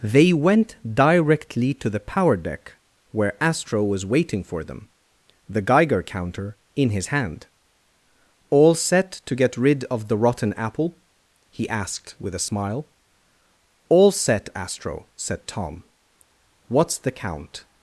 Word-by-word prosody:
They 145 Hz, +11 st, +6 dB
went 205 Hz, +9 st, +3 dB, 0.2 s
directly 155 Hz, -5 st, +3 dB
to 115 Hz, -, -4 dB
the 105 Hz, -1 st, -4 dB
power 170 Hz, -, +2 dB
deck 85 Hz, -, -10 dB, 0.4 s
where 105 Hz, -2 st, -1 dB
Astro 160 Hz, -9 st, 0 dB
was 100 Hz, -2 st, -2 dB
waiting 125 Hz, -, 0 dB
for 85 Hz, -2 st, -8 dB
them, 65 Hz, -4 st, -16 dB, 0.6 s
the 110 Hz, +3 st, -3 dB
Geiger 150 Hz, +10 st, +4 dB
counter 95 Hz, +2 st, -9 dB, 0.2 s
in 140 Hz, -3 st, +2 dB
his 95 Hz, -4 st, -3 dB
hand. 145 Hz, -5 st, -3 dB, 1.0 s
"All 150 Hz, +3 st, +8 dB
set 180 Hz, +4 st, +1 dB
to 135 Hz, -, -3 dB
get 125 Hz, -1 st, +1 dB
rid 135 Hz, +2 st, +3 dB
of 120 Hz, -4 st, -5 dB
the 110 Hz, -1 st, 0 dB
rotten 120 Hz, -2 st, +1 dB
apple?" 150 Hz, +10 st, -4 dB, 0.5 s
he -, -, -6 dB
asked -, -, -6 dB
with -, -, -8 dB
a -, -, -2 dB
smile. 105 Hz, +9 st, -4 dB, 1.0 s
"All 195 Hz, +4 st, +8 dB
set, 200 Hz, -, 0 dB
Astro," -, -, -8 dB
said -, -, -7 dB
Tom. -, -, -8 dB, 0.9 s
"What's -, -, +2 dB
the -, -, -4 dB
count?" -, -, -11 dB
125 Hz, 140 wpm, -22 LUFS, 105-160 Hz, 1.0 s, All